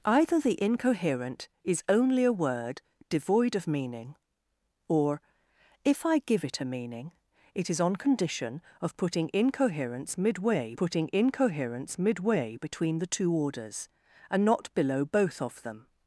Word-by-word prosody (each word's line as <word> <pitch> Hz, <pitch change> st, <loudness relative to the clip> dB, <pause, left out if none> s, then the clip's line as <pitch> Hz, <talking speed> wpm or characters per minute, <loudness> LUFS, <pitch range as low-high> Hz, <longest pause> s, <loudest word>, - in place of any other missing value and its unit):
Either 315 Hz, +9 st, +5 dB
the 255 Hz, -8 st, +1 dB
incoherent 185 Hz, -, 0 dB, 0.2 s
is 180 Hz, -4 st, 0 dB
only 250 Hz, +6 st, +5 dB
a 245 Hz, -1 st, +5 dB
word, 130 Hz, -, -3 dB, 0.3 s
devoid 205 Hz, -, +2 dB
of 190 Hz, -3 st, -3 dB
meaning, 130 Hz, -3 st, -4 dB, 0.7 s
or, 150 Hz, -1 st, +2 dB, 0.6 s
if 285 Hz, +4 st, +3 dB
I 320 Hz, -1 st, +5 dB
give 230 Hz, -, +1 dB
it 140 Hz, -4 st, -4 dB
a 140 Hz, -, -4 dB
meaning, 125 Hz, +4 st, -8 dB, 0.4 s
it 185 Hz, -3 st, -3 dB
is 175 Hz, -, 0 dB
on 175 Hz, +2 st, +3 dB
condition 175 Hz, -, -1 dB, 0.2 s
of 170 Hz, -, -4 dB
putting 170 Hz, -3 st, -1 dB
incoherence 190 Hz, -, 0 dB
midway 195 Hz, -, 0 dB
putting 165 Hz, -1 st, -1 dB
incoherence 185 Hz, -, 0 dB
midway 190 Hz, -, +1 dB
between 160 Hz, +4 st, -3 dB
the 185 Hz, -, -3 dB
two 175 Hz, -2 st, 0 dB
orders, 130 Hz, -9 st, -4 dB, 0.4 s
and 195 Hz, +1 st, +3 dB
not 230 Hz, +2 st, +2 dB
below 140 Hz, -4 st, +1 dB
both 185 Hz, -1 st, +1 dB
of 125 Hz, -, -7 dB
them. 115 Hz, +2 st, -12 dB
170 Hz, 140 wpm, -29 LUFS, 135-215 Hz, 0.7 s, Either